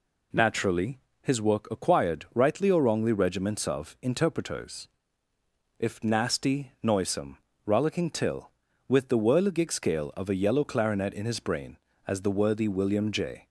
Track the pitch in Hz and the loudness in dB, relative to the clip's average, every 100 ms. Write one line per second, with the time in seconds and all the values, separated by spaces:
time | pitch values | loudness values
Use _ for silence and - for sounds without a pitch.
0 | _ _ _ 113 113 - 101 87 104 139 | _ _ _ 2 2 2 0 0 -2 -6
1 | _ _ - 123 107 107 - 110 - 175 | _ _ -2 0 2 0 -2 -4 2 2
2 | 95 80 - 117 139 - 196 175 127 110 | 2 -4 -4 2 2 2 2 4 4 2
3 | 110 104 92 95 95 107 - 71 - - | 0 2 2 0 -4 -2 -4 -4 -8 -8
4 | 127 123 165 - - 67 57 - - _ | -6 0 -2 -2 -8 -10 -10 -16 -18 _
5 | _ _ _ _ _ _ _ _ 117 - | _ _ _ _ _ _ _ _ -6 -2
6 | 110 110 120 - 143 139 135 _ 113 101 | 0 0 0 -2 -2 -2 -6 _ 2 2
7 | 87 - 69 69 _ _ - 107 151 170 | 0 -6 -8 -16 _ _ 0 2 2 -2
8 | 170 - 104 67 - _ _ _ - 135 | -4 -2 -2 -2 -12 _ _ _ 0 0
9 | 131 120 107 156 196 165 165 - 104 80 | 2 2 4 4 2 0 -2 -2 -2 -2
10 | 71 - 95 95 98 135 143 123 107 101 | -4 -6 -4 0 2 2 0 0 0 0
11 | 98 104 110 113 - 78 64 - _ _ | -2 -4 -6 -4 -4 -4 -6 -18 _ _
12 | - 98 101 98 104 107 110 92 98 104 | -6 -2 0 2 2 2 0 0 0 0
13 | 107 101 73 58 _ | 0 -2 -6 -8 _